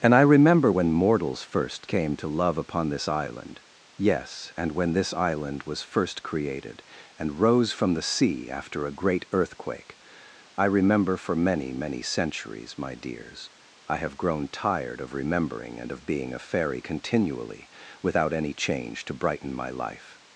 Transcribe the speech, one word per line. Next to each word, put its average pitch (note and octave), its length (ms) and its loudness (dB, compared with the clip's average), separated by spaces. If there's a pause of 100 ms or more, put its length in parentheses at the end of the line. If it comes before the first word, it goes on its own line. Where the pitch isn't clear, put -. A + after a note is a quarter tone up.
And A#2+ 120 8
I C3 60 10
remember D3 500 8
when F2 240 4
mortals F2 500 2
first - 420 -4
came D#2 320 0
to - 120 -8
love D#2+ 280 0
upon E2 300 -2
this C#2+ 220 -4
island, C#2 500 -6 (380)
yes F#2 580 -2
and E2 160 -2
when E2+ 220 0
this F#2 200 0
island D2+ 500 -2
was D2+ 180 -8
first - 420 -2
created C#2 600 -6 (340)
and D2+ 200 -6
rose A2+ 360 4
from F#2 220 2
the E2 60 -2
sea B1+ 480 0
after C#2 380 -6
a D2 60 -6
great F2+ 400 0
earthquake. - 640 -4 (600)
I F#2+ 80 4
remember G2 520 4
for - 180 -4
many, D#2+ 380 0
many C2 280 -6
centuries, A1 760 -6
my C2+ 180 -8
dears. A#1 560 -12 (380)
I D#2 80 0
have D2 180 -6
grown D#2 320 -2
tired C#2 540 -4
of B1+ 120 -10
remembering C2+ 680 -4
and B1 100 -10
of C2+ 140 -12
being B1+ 280 -4
a B1 60 -8
fairy D2+ 420 -4
continually, C#2+ 880 -2 (360)
without E2 300 2
any D#2 200 -2
change A#1+ 520 -4
to D2 100 -8
brighten D2 360 -4
my B1+ 200 -6
life." B1 480 -10 (160)